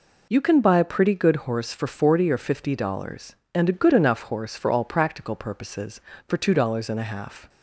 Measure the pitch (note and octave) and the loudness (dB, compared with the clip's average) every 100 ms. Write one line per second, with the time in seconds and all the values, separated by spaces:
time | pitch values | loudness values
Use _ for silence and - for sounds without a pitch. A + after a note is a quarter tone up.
0 | _ _ _ B3 D#4 D#4 G#3 F3 F3 - | _ _ _ -2 4 4 6 4 2 2
1 | F#3+ F#3+ E3 D3+ - A#2 A#2 - C#3 - | 0 4 2 2 -4 -6 -6 -8 -8 0
2 | D3+ E3 F3 B2+ - C#3+ C#3+ C3 G2+ G2 | 2 4 2 -2 -4 -4 -4 -4 -6 -6
3 | F#2+ - - _ _ F3 F3 F3+ E4+ C4 | -10 -14 -18 _ _ 0 0 2 4 4
4 | C#3+ A#2 - A2 A2 - - A#2+ A2+ E3 | 4 0 -4 -8 -8 -6 -2 -2 -2 -2
5 | D#3+ - - - A#2 G2+ - - A2 - | -2 -4 -10 -8 -8 -10 -12 -10 -12 -14
6 | - - _ F3 - E3 A#2 A2+ A2 A2 | -20 -20 _ -2 0 2 0 -2 -4 -6
7 | A2 G2+ G#2 - - _ | -6 -8 -12 -18 -20 _